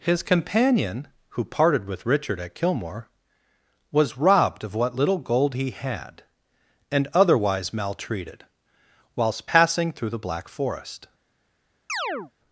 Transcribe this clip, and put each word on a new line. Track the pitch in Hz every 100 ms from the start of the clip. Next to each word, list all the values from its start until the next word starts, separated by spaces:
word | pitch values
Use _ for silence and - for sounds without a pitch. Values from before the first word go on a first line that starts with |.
His | - 170
companion, | - 180 - 220 262 233 98 107 143 _ _
who | -
parted | 110 - 165 139
with | 98 92 113
Richard | 143 - 90
at | 90
Kilmore, | - 175 147 85 101 - _ _ _ _ _ _ _ _
was | 143 143 120
robbed | 160 196 107 -
of | 104
what | 107 120
little | 117 151 190
gold | 123 123 143
he | 127 135
had, | - 135 98 64 - _ _ _ _ _ _ _
and | 143 139
otherwise | 175 190 131 104 95 92
maltreated, | 107 101 101 - 107 82 - - _ _ _ _ _ _
whilst | - 113 -
passing | - 165 165 - 170
through | - 113
the | 110
Black | 92 85 -
Forest. | - 135 85 - - - _ _ _ _ _ _ _ _ - 539 285 175 _ _